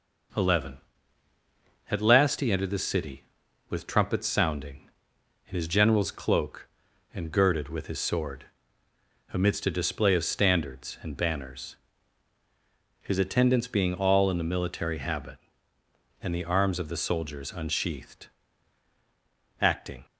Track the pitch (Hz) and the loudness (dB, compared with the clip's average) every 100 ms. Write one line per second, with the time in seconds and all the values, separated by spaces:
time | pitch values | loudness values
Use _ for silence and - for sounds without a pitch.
0 | _ _ _ - 92 85 76 69 _ _ | _ _ _ 0 2 2 0 -12 _ _
1 | _ _ _ _ _ _ _ _ - 101 | _ _ _ _ _ _ _ _ -6 0
2 | 107 123 143 - 127 95 95 98 - 95 | 8 8 6 0 0 0 0 -2 0 -2
3 | 76 65 _ _ _ _ _ 87 - 107 | -4 -12 _ _ _ _ _ -6 0 0
4 | 98 92 - - 85 76 69 71 - _ | 2 -2 -2 0 0 0 -8 -12 -20 _
5 | _ _ _ _ _ 92 82 98 107 107 | _ _ _ _ _ -4 0 2 4 4
6 | 98 - - 92 73 - - _ _ _ | 0 -4 0 0 0 -10 -20 _ _ _
7 | _ 98 82 98 98 80 71 80 - 78 | _ -8 -2 2 2 2 -4 -8 -6 -6
8 | - 85 76 67 - _ _ _ _ _ | -2 -2 -4 -10 -18 _ _ _ _ _
9 | _ _ _ 92 101 101 95 85 85 - | _ _ _ 2 2 2 -2 -2 -4 0
10 | 104 90 - - 98 90 71 65 - - | 2 2 0 0 2 2 0 -10 -14 -10
11 | 82 71 82 76 65 67 - - _ _ | -8 -2 -2 -2 -6 -12 -14 -16 _ _
12 | _ _ _ _ _ _ _ _ _ _ | _ _ _ _ _ _ _ _ _ _
13 | - 95 92 - 123 123 - 104 92 90 | -2 0 2 2 4 2 0 0 0 0
14 | 95 98 98 90 82 90 87 - 82 78 | 4 4 4 2 0 0 -2 -2 -4 -4
15 | 76 78 71 69 _ _ _ _ _ _ | -4 -4 -6 -18 _ _ _ _ _ _
16 | _ _ 95 87 82 92 98 87 80 82 | _ _ -4 -4 0 2 2 -2 -4 -4
17 | - 85 76 73 69 92 80 - 87 69 | -2 -2 -2 -8 -10 -6 -4 -4 -4 -6
18 | - - - _ _ _ _ _ _ _ | -12 -20 -20 _ _ _ _ _ _ _
19 | _ _ _ _ _ _ 95 80 - 64 | _ _ _ _ _ _ 0 0 -8 -14
20 | - | -14